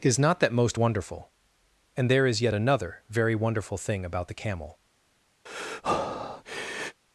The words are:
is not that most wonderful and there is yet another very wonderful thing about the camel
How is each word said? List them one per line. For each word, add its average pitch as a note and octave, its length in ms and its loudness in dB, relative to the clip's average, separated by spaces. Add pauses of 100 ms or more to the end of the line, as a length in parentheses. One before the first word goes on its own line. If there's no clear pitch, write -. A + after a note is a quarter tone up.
is B2+ 160 4
not D3+ 220 4
that B2 120 4
most A#2+ 280 2
wonderful G#2 540 -2 (640)
and B2+ 120 2
there C3+ 160 6
is A2+ 160 2
yet A2+ 140 2
another G#2+ 560 0
very A2+ 260 2
wonderful A2 440 -2
thing G2 260 -2
about F2+ 240 -4
the - 80 -12
camel F2 440 -8 (2250)